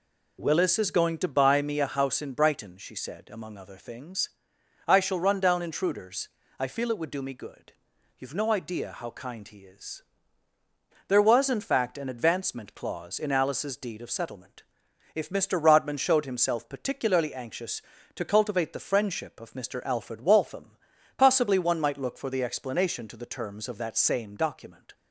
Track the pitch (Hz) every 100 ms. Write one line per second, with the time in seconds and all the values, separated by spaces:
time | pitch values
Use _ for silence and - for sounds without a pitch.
0 | _ _ _ - 120 156 180 - 208 185
1 | 165 160 175 135 135 143 147 147 139 143
2 | 139 - 143 127 156 147 101 90 - 104
3 | - 87 90 110 110 104 95 95 - 117
4 | 156 185 - _ _ _ _ _ - 190
5 | - 185 185 196 185 180 170 - 185 113
6 | 92 - - _ _ _ 131 - 240 208
7 | 156 139 135 127 107 - - _ _ _
8 | _ _ 123 156 220 208 151 175 101 90
9 | 120 - 131 117 101 104 95 98 - -
10 | _ _ _ _ _ _ _ _ _ _
11 | _ 202 208 247 269 226 - 135 123 -
12 | 135 120 156 185 180 120 104 - 117 90
13 | 87 - 143 135 135 131 143 127 123 107
14 | 117 - 170 101 90 - _ _ _ _
15 | _ 160 151 190 185 175 156 156 143 147
16 | - 160 139 123 - 120 - 135 - 277
17 | 220 180 156 131 117 - 117 - _ -
18 | _ - 170 214 208 180 156 127 - 196
19 | 214 - 90 - 113 131 - 123 - 123
20 | - 110 139 214 151 92 73 _ _ _
21 | _ - 262 - 208 190 170 170 147 143
22 | 127 - 135 131 123 - 131 147 185 -
23 | 113 110 120 - 107 101 117 107 113 -
24 | - 131 107 104 156 - 95 92 - -
25 | _